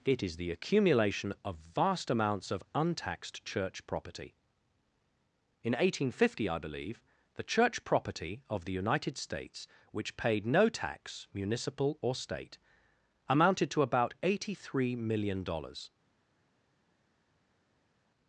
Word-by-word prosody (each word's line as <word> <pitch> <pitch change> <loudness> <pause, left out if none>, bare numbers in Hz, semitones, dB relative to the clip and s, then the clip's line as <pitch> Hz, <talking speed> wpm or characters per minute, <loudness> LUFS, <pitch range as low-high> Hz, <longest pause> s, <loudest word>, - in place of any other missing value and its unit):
It 130 -4 +2
is 90 -4 -4
the 85 0 -5
accumulation 105 - +3
of 100 -4 -6
vast 85 - 0
amounts 105 -6 +1
of - - -4
untaxed 160 +4 -2
church - - -4
property. - - -8 1.3
In 115 +1 0
eighteen 170 -6 +3
fifty, 125 - +2
I 80 - -1
believe, 75 -4 -9 0.3
the - - -7
church - - +3
property 105 +8 -1
of 105 -6 -4
the 95 - -5
United 95 0 0
States - - -7 0.2
which - - -6
paid 110 -4 +1
no 180 - +6
tax, - - -7
municipal 125 +8 -1
or 125 +2 0
State, 130 0 -7 0.7
amounted 175 +1 +6
to 150 - +4
about 125 -3 +2
eighty 195 +1 0
three 125 -3 0
million 105 -5 -1
dollars. 80 -4 -7
120 Hz, 120 wpm, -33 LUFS, 100-150 Hz, 1.3 s, no